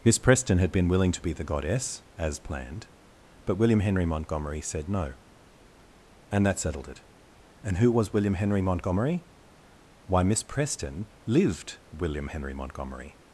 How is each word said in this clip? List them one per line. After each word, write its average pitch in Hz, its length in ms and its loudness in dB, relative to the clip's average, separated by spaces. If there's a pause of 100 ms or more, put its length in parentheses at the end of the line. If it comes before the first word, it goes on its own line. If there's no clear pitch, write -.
Miss - 140 6
Preston 127 400 4
had 90 140 4
been 90 160 2
willing 92 240 4
to - 100 -6
be 87 100 -4
the 76 120 -8
Goddess, 80 580 -4 (160)
as 78 220 -4
planned, 67 480 -12 (580)
but 95 120 0
William 113 240 4
Henry 95 220 2
Montgomery 78 560 -4
said 78 300 -8
no. 87 240 -4 (1160)
And 101 120 4
that 98 140 2
settled 71 320 -4
it. - 140 -18 (580)
And 95 160 -2
who 117 140 6
was 113 200 2
William 101 220 2
Henry 101 300 0
Montgomery? 98 600 -2 (840)
Why, 92 160 4
Miss 101 180 2
Preston 101 680 -6 (160)
lived 120 500 0 (160)
William 73 360 -4
Henry 69 260 -8
Montgomery. 67 640 -10 (160)